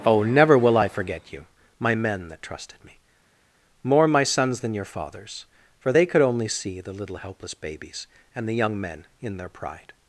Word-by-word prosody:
Oh, 110 -2 +4
never 145 +7 +6
will 120 -2 +4
I 105 -2 +3
forget - - -8
you, - - -16 0.3
My 115 -1 +1
men 105 -6 -4
that 80 - -19
trusted - - -15
me. - - -27 0.8
More 145 +5 +4
my 145 -2 +4
sons 130 -3 0
than 115 -3 -6
your 100 -1 -6
fathers'. - - -13 0.3
For 130 - -1
they 165 +6 +5
could 170 - +3
only 120 -4 0
see 95 -3 -6
The 95 +1 -13
little 95 -2 -11
helpless 95 +2 -13
babies 75 0 -12 0.3
And 115 -3 -7
the 110 - -4
young 110 -3 -2
men 85 -5 -11
in 110 -6 -10
their 90 0 -12
pride. - - -15
110 Hz, 195 wpm, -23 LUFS, 95-125 Hz, 0.8 s, never